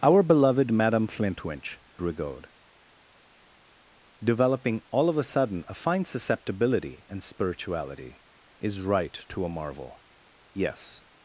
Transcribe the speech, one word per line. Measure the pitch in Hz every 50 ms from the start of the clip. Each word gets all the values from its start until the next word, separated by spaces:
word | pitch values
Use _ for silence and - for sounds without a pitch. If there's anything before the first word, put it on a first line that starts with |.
| -
'Our | 143 175 202 185
beloved | 160 165 147 135 135 127 135 135 117
Madame | 113 110 110 113 113 113 110
Flintwinch,' | 107 - - 110 98 90 - - 85 76 67 - - - - - - - -
Rigaud, | 87 87 80 78 78 71 65 67 67 - - _ _ - _ _ _ - - _ _ _ _ _ _ _ _ _ - _ _ _ _ _ _ _ _ _ _ _ _ - _ _ 110
'developing | 113 117 110 127 127 135 127 - 127 113 110 - _
all | - 127 156 175
of | 160
a | 151 131
sudden | - - 143 135 113 95 87 78
a | - 98
fine | - - 165 175 190 180
susceptibility | - - 123 - - 117 - - - 101 95 117 127 127 95 80 71 - - - -
and | 104 98 -
spirituality, | - - - 104 92 87 - - 101 87 80 76 69 69 67 65 64 - - _ _ _ - _ _ _ -
is | - 107 101 98
right | 92 95 101 95 85 76 - - - -
to | - 101 92
a | 85
marvel. | 85 80 76 73 69 71 65 60 - - _ _ - _ _ _ _ _ _ _ _
Yes. | 98 92 71 - - - - - - - _ _ _